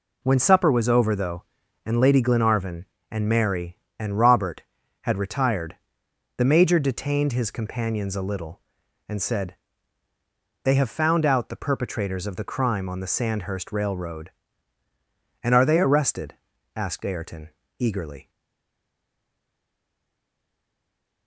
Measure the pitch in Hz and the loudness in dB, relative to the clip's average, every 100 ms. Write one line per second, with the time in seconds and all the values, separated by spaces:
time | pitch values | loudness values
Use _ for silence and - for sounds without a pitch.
0 | _ _ 131 135 - 190 170 123 113 120 | _ _ 0 2 4 4 6 4 4 4
1 | 110 101 90 87 _ _ _ _ 110 117 | 2 0 -2 -4 _ _ _ _ -2 2
2 | 131 135 123 120 113 107 90 85 - _ | 4 4 4 2 4 2 0 -10 -12 _
3 | _ 110 107 113 107 92 87 - _ - | _ -4 0 2 2 -2 -6 -12 _ -8
4 | 107 101 120 120 92 - _ _ _ _ | -4 2 4 4 0 -8 _ _ _ _
5 | - 98 98 - 127 98 82 - _ _ | -4 -2 -2 -2 -2 -2 -6 -12 _ _
6 | _ _ _ - 123 160 175 170 139 - | _ _ _ -2 2 4 4 2 0 -4
7 | 143 143 147 123 113 - 110 120 113 110 | -4 -2 0 -2 -4 -4 -8 -4 -4 -2
8 | 98 95 95 98 82 82 _ _ _ _ | -4 -4 -4 -4 -6 -12 _ _ _ _
9 | - 104 - 110 92 - _ _ _ _ | -8 -6 -4 -4 -4 -10 _ _ _ _
10 | _ _ _ _ _ _ 131 135 131 - | _ _ _ _ _ _ 0 2 0 0
11 | 160 165 147 131 - 110 - 139 120 - | 2 2 4 2 0 -8 -4 -2 -2 -4
12 | 98 92 95 92 104 - 127 104 95 92 | -2 -2 -4 -6 -8 -2 0 0 -2 -4
13 | 95 - 113 110 92 95 - 104 104 92 | -6 -2 -2 -2 -4 -6 -4 -4 -2 -4
14 | 87 80 80 _ _ _ _ _ _ _ | -6 -8 -12 _ _ _ _ _ _ _
15 | _ _ _ _ 117 123 131 160 160 147 | _ _ _ _ 2 4 4 2 4 2
16 | 139 - 76 - _ _ _ - 98 - | 0 -4 -10 -12 _ _ _ -6 -6 -4
17 | 104 87 80 82 78 _ _ _ 120 95 | -6 -6 -8 -12 -16 _ _ _ -4 -2
18 | 78 69 _ _ _ _ _ _ _ _ | -8 -12 _ _ _ _ _ _ _ _
19 | _ _ _ _ _ _ _ _ _ _ | _ _ _ _ _ _ _ _ _ _
20 | _ _ _ _ _ _ _ _ _ _ | _ _ _ _ _ _ _ _ _ _
21 | _ _ | _ _